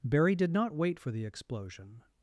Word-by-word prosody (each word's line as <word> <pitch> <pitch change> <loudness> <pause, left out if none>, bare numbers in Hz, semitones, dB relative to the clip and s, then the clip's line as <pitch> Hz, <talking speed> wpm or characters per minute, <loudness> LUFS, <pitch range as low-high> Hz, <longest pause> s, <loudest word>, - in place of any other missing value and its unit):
Barry 155 +9 +5
did 185 -2 +2
not 220 +5 +1
wait 170 +2 0
for 130 - -6
the 110 -1 -5
explosion. 105 0 -11
145 Hz, 190 wpm, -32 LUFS, 110-175 Hz, -, Barry